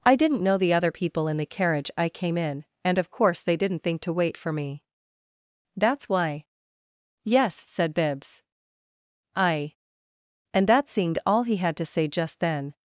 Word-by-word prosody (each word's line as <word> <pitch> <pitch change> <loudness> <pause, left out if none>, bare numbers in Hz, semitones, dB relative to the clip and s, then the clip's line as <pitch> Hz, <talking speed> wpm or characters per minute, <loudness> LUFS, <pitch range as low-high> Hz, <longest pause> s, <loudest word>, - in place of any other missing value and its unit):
I 250 +1 +8
didn't 295 - +3
know 195 +1 +3
the 185 -2 +3
other 170 0 +3
people 165 -1 -3
in 155 -1 -2
the 150 - -2
carriage 165 -6 -1
I 170 -1 +1
came 170 0 -3
in, 150 -3 -3 0.2
and 180 0 +2
of 180 -1 0
course 195 -7 +2
they 170 -1 +1
didn't 185 -5 -2
think 165 -2 -2
to 170 - -2
wait 170 -1 0
for 165 - -5
me. 145 -1 -6 0.9
That's 225 +8 +1
why" 165 -7 -1 0.8
"Yes," 235 -4 +4
said 165 -4 -3
Bibbs, 150 -5 -2 0.9
"I" 160 -6 +1 0.8
And 190 +1 +4
that 270 +6 +6
seemed 175 - 0
all 220 +5 +3
he 225 -3 0
had 170 -4 -1
to 165 - -4
say 155 -1 0
just 160 +1 -3
then. 145 -4 -2
170 Hz, 175 wpm, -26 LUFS, 155-195 Hz, 0.9 s, I